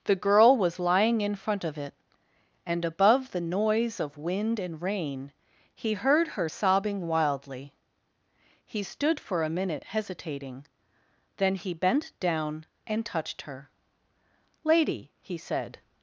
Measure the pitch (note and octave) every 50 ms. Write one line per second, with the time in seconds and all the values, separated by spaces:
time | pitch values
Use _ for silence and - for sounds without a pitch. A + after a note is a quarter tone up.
0 | _ - G3 F#3 - G3+ G3+ G#3 A3+ A#3+ C4+ A#3+ G3 E3+ - - F3+ F3 F3+ F#3+
1 | G#3+ A#3 A#3 A3 G#3 G3+ G3+ G3 - A3+ G#3 G3 - D#3+ D3 D3+ C#3+ D3 _ _
2 | _ _ _ _ _ _ _ _ _ _ _ _ _ F3 E3+ E3+ E3 E3+ D#3+ -
3 | G3 G#3 A#3+ C4+ C4 - - F3+ F3 E3 F3 G3 G#3+ A3 G#3+ A3 A#3 A#3 G#3+ -
4 | D#3+ C#3 - D3 D3+ E3+ F#3 G3 G#3+ A3+ A#3 G#3+ F3+ F3+ E3 D3+ E3+ F#3+ G#3 G3+
5 | E3 C#3+ C#3 C3 C3+ C#3+ _ _ _ _ _ _ _ _ _ - - A3 G#3+ F#3+
6 | G3+ C4 C#4+ D#4+ E4+ D4+ - G#3+ F3 D#3 - - - F#3+ F#3+ G3 F#3+ G#3 G3+ G3
7 | F3 E3 D#3+ D#3+ D#3+ D3 C#3+ C3+ - C#3 C3+ B2+ C#3 C#3+ _ _ _ _ _ _
8 | _ _ _ _ _ _ _ _ _ _ _ _ _ _ - G#3 G3 - - _
9 | C#4+ D#4 E4 - - - G3 E3 D#3+ D#3 D#3+ F3+ F#3+ F#3+ D#3 C#3 - - - G#3+
10 | G#3 - F3+ - - E3 C#3+ C#3 C#3+ C3+ B2+ C3 D3 - _ _ _ _ _ _
11 | _ _ _ _ _ _ _ - G3 F#3+ F#3+ F3+ - G3 E3+ D#3+ - F3+ A3 D4
12 | - - _ _ - F3 E3 D#3 D#3 D3+ D3+ D#3 D#3 _ _ _ _ - G#3+ A3
13 | A3 - - E3+ - - - - - D#3 C3+ C3 C#3+ _ _ _ _ _ _ _
14 | _ _ _ _ _ _ _ _ _ _ _ _ _ D4+ D#4+ E4 D#4 G3+ D3+ G#2
15 | A#2 - _ _ _ - F#3 D#3+ - - E3 C#3 A#2+ A2 B2+ - _ _ _ _